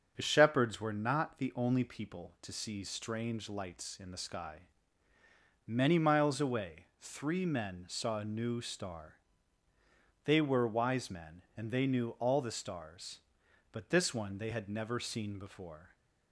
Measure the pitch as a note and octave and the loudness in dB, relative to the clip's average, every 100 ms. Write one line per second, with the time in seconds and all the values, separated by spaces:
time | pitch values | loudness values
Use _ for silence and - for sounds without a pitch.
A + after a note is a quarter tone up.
0 | _ - - - D3+ C#3+ A#2 G2+ A2 G#2 | _ -6 2 8 8 8 2 0 -6 -2
1 | A2 D3 D#3+ - C3 - B2 B2+ B2 - | 0 0 -2 -4 -6 0 2 2 0 -6
2 | G#2 F2+ F2 _ - - - G2+ F#2 - | -10 -10 -14 _ -12 -8 -6 -6 -8 -8
3 | - A2 A#2 A2+ G2+ G2+ F#2+ F2 - - | -4 -4 -2 -4 -6 -6 -8 -8 -12 -12
4 | F#2 F2+ - F#2+ E2 D#2 F2 _ _ _ | -12 -10 -8 -6 -8 -12 -20 _ _ _
5 | _ _ _ _ _ _ - A#2 C3+ E3+ | _ _ _ _ _ _ -4 2 6 6
6 | D#3 D3+ D3 C3 C#3+ A#2+ F2+ D#2+ - _ | 6 6 6 4 0 0 -4 -12 -20 _
7 | - - C#3+ F3+ F3+ C3+ G2+ F2+ F2+ - | -16 -6 -2 0 0 0 -2 -8 -8 -4
8 | A#2+ G#2+ G#2 G#2+ A#2+ A#2+ A#2 - G2 E2+ | -2 -2 -2 -2 -2 -2 -6 -8 -8 -8
9 | D#2 - _ _ _ _ _ _ _ _ | -14 -20 _ _ _ _ _ _ _ _
10 | _ _ - D#3 D3 C3 A#2 A2 A#2+ C3 | _ _ 4 4 6 4 4 2 2 0
11 | - F2+ D#2+ E2+ _ - A2 B2 C3+ B2+ | -4 -10 -10 -18 _ -10 -2 0 2 2
12 | A#2 - A#2+ C#3 A#2+ - - F2 D#2 F2 | 0 0 2 2 0 -6 -6 -8 -10 -14
13 | - - _ _ _ _ _ A2 F#2+ F3 | -16 -16 _ _ _ _ _ -12 2 2
14 | F3 A#2+ G2 G2 A2 A2+ G2 G#2+ A2 A#2+ | 2 -2 -4 -4 -4 -4 -4 -4 -2 -4
15 | - A#2 G#2 G2+ G2 - F2 D2+ F2 _ | -4 -6 -6 -8 -12 -12 -14 -14 -18 _
16 | _ _ _ | _ _ _